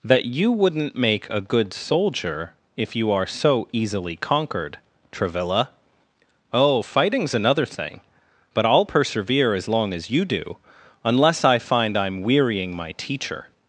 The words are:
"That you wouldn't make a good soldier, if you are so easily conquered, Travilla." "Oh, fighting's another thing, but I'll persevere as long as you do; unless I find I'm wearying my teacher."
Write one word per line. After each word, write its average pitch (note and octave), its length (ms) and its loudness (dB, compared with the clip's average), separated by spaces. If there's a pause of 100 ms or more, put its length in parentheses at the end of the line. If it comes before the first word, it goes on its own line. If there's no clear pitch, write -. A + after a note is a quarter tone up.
"That B2+ 220 4
you D3 260 0
wouldn't F3 440 0
make A2 340 0
a G#2 120 -2
good G#2 340 0
soldier, F#2 760 -2 (220)
if A2+ 200 -4
you A2+ 160 0
are F#2+ 160 2
so C3+ 440 2
easily G2+ 440 -2
conquered, F#2+ 640 -2 (320)
Travilla." F2+ 580 -2 (800)
"Oh, C3 300 2
fighting's E3+ 560 0
another B2 300 2
thing, - 340 -10 (540)
but A2 140 0
I'll D3 180 6
persevere B2+ 720 0
as F#2 140 -4
long G#2+ 240 0
as E2+ 180 -8
you E3 140 0
do; A2 320 -6 (480)
unless C#3 400 4
I B2+ 140 6
find A2+ 380 0
I'm F#2+ 260 -2
wearying A2 520 0
my E2+ 160 -8
teacher." - 560 -8 (220)